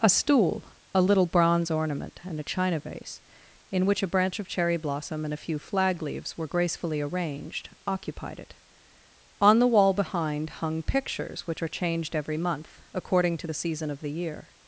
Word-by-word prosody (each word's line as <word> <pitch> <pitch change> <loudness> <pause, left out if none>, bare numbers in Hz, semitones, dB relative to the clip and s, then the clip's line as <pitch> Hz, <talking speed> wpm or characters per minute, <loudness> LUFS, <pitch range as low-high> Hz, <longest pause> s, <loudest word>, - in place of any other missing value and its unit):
A 220 - +8
stool, 245 - +4 0.3
a 190 - +7
little 190 -1 +5
bronze 170 0 +4
ornament, 155 -2 -3
and 160 -4 -6
a - - -5
China 185 0 0
vase, - - -10 0.5
in 185 -1 +1
which 200 0 +2
a 195 - +1
branch 185 +2 +1
of 205 - -6
cherry 170 -2 +1
blossom 155 -1 -4
and 150 0 -3
a 150 - -7
few 160 -3 -3
flag 190 +1 0
leaves 150 - -5
were 160 -1 -5
gracefully 170 -2 -1
arranged, 150 -1 -4 0.2
occupied 195 -1 -5
it. - - -15 0.8
On 210 +3 +8
the 245 - +6
wall 200 -5 +6
behind 160 -6 -2
hung 160 0 -2
pictures, 270 +11 -3
which 165 0 -5
are 165 - 0
changed 165 -1 -2
every 155 0 -2
month, 160 -2 -4 0.2
according 180 -2 +2
to 165 - -8
the 160 - -4
season 155 -1 -3
of 140 - -6
the 145 -1 -5
year. 165 -1 -6
170 Hz, 185 wpm, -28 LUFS, 155-185 Hz, 0.8 s, A